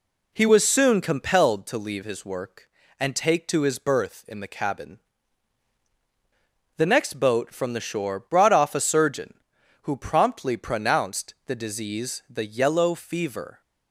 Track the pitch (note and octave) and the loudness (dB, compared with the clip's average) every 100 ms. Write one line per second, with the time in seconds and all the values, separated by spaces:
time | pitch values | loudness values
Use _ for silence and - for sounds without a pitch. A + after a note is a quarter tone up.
0 | _ _ _ - A3 G#3+ - - C4+ G#3 | _ _ _ 0 6 6 6 4 4 4
1 | - C#3+ - F#3 C#3+ G#2 - A#2 G#2 G2+ | 0 -4 2 4 4 2 -6 -8 -6 -8
2 | G#2+ F#2+ G2+ F#2 F#2+ - _ _ _ _ | -8 -10 -8 -10 -10 -16 _ _ _ _
3 | C#3 - D#3+ E3 - E3 C#3+ B2+ - C3 | -4 -2 0 0 0 0 0 0 0 0
4 | F#2+ - - G#2+ G2 - G#2 F2+ D2+ G2+ | 0 -10 -16 -12 -12 -6 -4 -4 -10 -16
5 | _ _ _ _ _ _ _ _ _ _ | _ _ _ _ _ _ _ _ _ _
6 | _ _ _ _ _ _ _ - D#3+ C4 | _ _ _ _ _ _ _ -2 2 2
7 | - C#3 C3 A#2 A#2+ - B2+ A#2 - A2 | 0 0 0 0 -4 -8 -6 -6 -6 -6
8 | G2 G2 _ E3+ G#3+ F3+ D3 C#3+ - D#3 | -4 -6 _ 4 6 4 2 -2 0 2
9 | D#3 - - _ _ _ _ _ - C#3 | 0 -2 -14 _ _ _ _ _ -8 -8
10 | - D#3 A3+ B3 C#3 A#2 - A2+ G#2+ D3+ | -2 2 2 -2 -6 -6 -4 -2 0 0
11 | G2 - - _ - B2 A2 G#2 G#2 G#2+ | -2 -8 -12 _ -10 -8 -8 -8 -6 -6
12 | B2 - _ A#2 G#2+ A2 C3+ E3 F3 E3+ | -8 -10 _ -10 -8 0 0 2 0 -2
13 | - E3+ D#3+ G#2 D2+ - _ _ _ | -8 -6 -6 -8 -12 -18 _ _ _